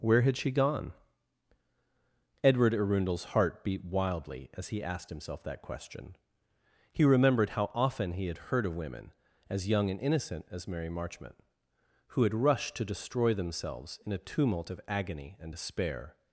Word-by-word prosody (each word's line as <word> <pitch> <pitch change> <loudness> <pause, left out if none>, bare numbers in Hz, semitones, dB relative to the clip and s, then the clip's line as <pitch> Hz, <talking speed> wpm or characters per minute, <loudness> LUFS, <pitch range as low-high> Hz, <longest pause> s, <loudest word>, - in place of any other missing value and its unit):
Where 115 +1 +6
had 130 +1 +4
she 140 - 0
gone? 135 +2 +1 1.5
Edward 125 -4 +7
Arundel's 100 -5 0
heart - - +3
beat 95 -1 -3
wildly 85 -9 -3
as - - -5
he 105 - -4
asked 90 -4 -6
himself - - -9
that - - -8
question. - - -11 0.8
He - - +3
remembered 130 -6 +7
how 105 0 0
often 120 -7 +1
he 95 +1 -4
had 85 -2 -7
heard 125 -4 +2
of 90 - -2
women, 80 -8 -8 0.4
as 100 -1 -3
young 105 -2 +3
and 95 - -5
innocent 140 - -1
as 90 0 -9
Mary 85 -3 -5
Marchmont, 85 +1 -8 0.7
who - - +3
had - - +3
rushed 145 +4 +3
to 115 - -2
destroy 115 +3 0
themselves 85 -4 -5
in 105 - -7
a 100 - -1
tumult 95 - -1
of 90 - -9
agony 95 -5 -5
and 80 -1 -11
despair. 85 - -4
100 Hz, 160 wpm, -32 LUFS, 85-125 Hz, 1.5 s, Edward